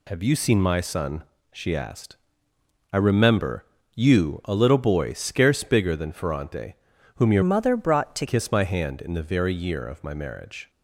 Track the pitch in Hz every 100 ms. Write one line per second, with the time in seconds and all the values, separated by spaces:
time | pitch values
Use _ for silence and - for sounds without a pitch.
0 | - 87 107 151 - 104 92 87 - 87
1 | 71 78 - _ _ - - 78 58 -
2 | - - _ _ _ _ _ _ _ 98
3 | 101 101 113 107 73 58 _ _ _ -
4 | 131 120 78 - - 101 123 135 123 90
5 | 62 - - - 131 143 - 113 90 78
6 | 78 - 90 73 71 67 57 - _ _
7 | _ - 117 101 180 202 254 247 165 151
8 | - - 143 120 - 107 87 92 76 67
9 | - 85 80 90 92 90 90 78 58 78
10 | 73 73 69 50 50 - - _